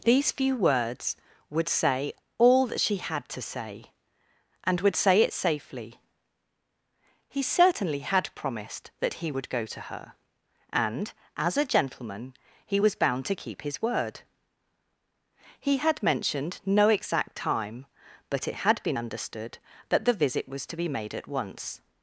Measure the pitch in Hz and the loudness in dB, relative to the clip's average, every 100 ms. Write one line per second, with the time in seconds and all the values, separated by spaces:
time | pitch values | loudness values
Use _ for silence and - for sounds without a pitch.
0 | 226 262 277 - 262 254 175 127 117 127 | 4 4 2 0 -2 2 4 4 0 -4
1 | - - _ _ _ 151 165 - 151 131 | -6 -8 _ _ _ -2 0 2 2 2
2 | 143 - _ - 240 254 254 - - 196 | -2 -8 _ 4 6 8 4 -2 -2 -2
3 | - 156 - - - 127 110 104 107 _ | -2 -6 -6 -10 -8 -8 -8 -10 -16 _
4 | _ _ _ _ _ _ - 180 196 - | _ _ _ _ _ _ -2 2 2 4
5 | 196 185 - - 180 151 - 127 110 110 | 4 4 2 0 -2 -2 -6 -10 -10 -16
6 | _ _ _ _ _ _ _ _ _ _ | _ _ _ _ _ _ _ _ _ _
7 | _ _ _ 277 269 - 349 - 185 143 | _ _ _ -4 0 6 6 6 -2 -2
8 | 135 196 - - 139 117 104 - - _ | 0 0 0 -6 -4 -4 -8 -14 -16 _
9 | - - 165 135 127 127 110 - - 98 | -4 -2 -4 -4 -4 -4 -4 -8 -10 -10
10 | 113 - _ _ _ _ _ - 110 120 | -12 -20 _ _ _ _ _ 0 0 -2
11 | 214 - _ - 156 277 294 196 139 - | -8 -10 _ -4 -2 0 2 0 0 -6
12 | 117 101 127 - _ _ _ 196 202 - | -10 -10 -12 -16 _ _ _ 2 2 2
13 | 151 127 131 196 - 98 147 - 226 208 | 0 0 -2 -6 -6 -8 -8 -4 -2 -2
14 | 113 - _ _ _ _ _ _ _ _ | -4 -8 _ _ _ _ _ _ _ _
15 | _ _ _ _ - - 277 269 311 311 | _ _ _ _ -20 -6 0 2 2 2
16 | 185 135 - 143 151 - 190 202 214 220 | 2 2 0 -2 -4 -4 2 4 6 4
17 | - 160 - - 160 123 107 117 135 _ | 0 -2 -2 -4 -2 -2 -2 -10 -16 _
18 | - - _ 135 - - 196 226 175 131 | -20 -20 _ -4 -4 0 2 2 0 -2
19 | 117 - - 110 113 - _ - _ - | -4 -8 -8 -8 -10 -12 _ -20 _ 2
20 | 226 202 143 - - 135 - 160 170 123 | 2 2 0 0 -4 -10 -8 -4 -2 -4
21 | 107 107 - 139 101 - - - _ _ | -4 -8 -4 -4 -4 -8 -12 -12 _ _